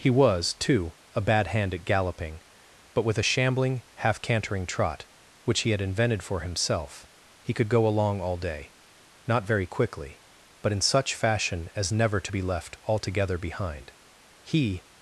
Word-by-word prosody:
He 140 - +4
was, 110 -10 +5
too, 80 -2 +1 0.2
a - - -1
bad 105 +1 +4
hand 100 -3 -1
at 90 0 -10
galloping, 90 -6 -1 0.5
but - - +2
with 110 -1 +1
a - - +2
shambling, 130 0 +3
half 110 -1 0
cantering 105 -5 -1
trot, - - -2 0.4
which - - +3
he 115 - +2
had 100 -1 0
invented 105 +2 +1
for 95 0 -4
himself, 90 0 -2 0.4
he - - -3
could 120 -1 0
go 115 -1 +5
along 105 -3 +1
all 90 0 -3
day, 80 -6 -7 0.5
not 115 -3 +1
very 100 -4 +1
quickly, - - -4 0.4
but 105 - +1
in 100 - -1
such 135 +7 +4
fashion 100 -6 0
as 100 -2 0
never 110 -1 +2
to 105 +2 -6
be 100 -2 -3
left 85 -3 -4
altogether 100 -4 0
behind. 85 -1 -7 0.5
He 110 - 0
105 Hz, 170 wpm, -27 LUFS, 90-115 Hz, 0.5 s, was